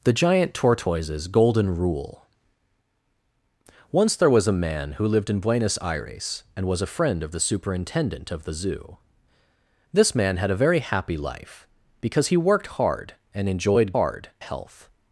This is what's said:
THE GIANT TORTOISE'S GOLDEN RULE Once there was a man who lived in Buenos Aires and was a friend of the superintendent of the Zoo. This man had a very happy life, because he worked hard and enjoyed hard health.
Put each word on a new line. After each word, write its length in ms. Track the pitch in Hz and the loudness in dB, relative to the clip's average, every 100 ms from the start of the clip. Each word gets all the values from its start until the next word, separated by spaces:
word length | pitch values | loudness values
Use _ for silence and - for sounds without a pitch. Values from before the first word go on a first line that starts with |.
THE 100 | - | 2
GIANT 420 | 117 170 185 175 | 2 4 4 2
TORTOISE'S 720 | - 127 117 - 82 76 76 85 | 2 2 2 0 -2 -4 -6 0
GOLDEN 480 | 110 117 113 101 | 4 4 4 0
RULE 500 | 85 90 73 - - _ _ _ _ _ _ _ _ _ _ _ _ _ _ - - _ | 0 0 -2 -8 -14 _ _ _ _ _ _ _ _ _ _ _ _ _ _ -20 -20 _
Once 240 | 175 220 | 2 2
there 160 | - 165 | 4 6
was 160 | 120 101 | 6 4
a 140 | 92 | 0
man 320 | 82 76 71 | 0 -4 -6
who 120 | 78 | -2
lived 240 | 107 107 101 | 0 2 0
in 100 | 101 | -2
Buenos 380 | 104 120 107 - | 0 0 0 -2
Aires 640 | 90 78 58 - - - _ | -4 -4 -6 -10 -10 -10 _
and 100 | - | -6
was 160 | 92 87 | -2 -2
a 60 | 95 | -2
friend 340 | - 160 87 | 0 0 0
of 100 | 78 | -4
the 80 | 82 | -4
superintendent 920 | - 104 101 92 87 165 135 73 76 | -2 -2 -2 -4 -2 -2 -2 -4 -8
of 140 | 82 | -8
the 80 | 82 | -8
Zoo. 440 | 78 95 76 - - _ _ _ _ _ _ _ _ _ | -6 -4 -6 -10 -20 _ _ _ _ _ _ _ _ _
This 220 | 185 214 | 2 2
man 220 | 123 95 90 | 4 0 0
had 120 | 101 | -2
a 60 | |
very 240 | 98 147 170 | 2 2 0
happy 380 | - 101 - 80 | 0 -4 -2 -6
life, 500 | 71 50 - - _ _ _ _ | -6 -10 -16 -20 _ _ _ _
because 300 | 117 151 139 | -2 0 2
he 80 | 175 | 2
worked 440 | 170 202 - - | 2 0 -2 -2
hard 320 | 110 69 - - _ | -2 -2 -10 -20 _
and 120 | 101 98 | -4 -2
enjoyed 460 | 92 101 101 107 90 | 0 4 4 4 0
hard 320 | 80 52 - _ | -2 -4 -18 _
health. 520 | - 67 - - - _ _ | -10 -10 -10 -20 -20 _ _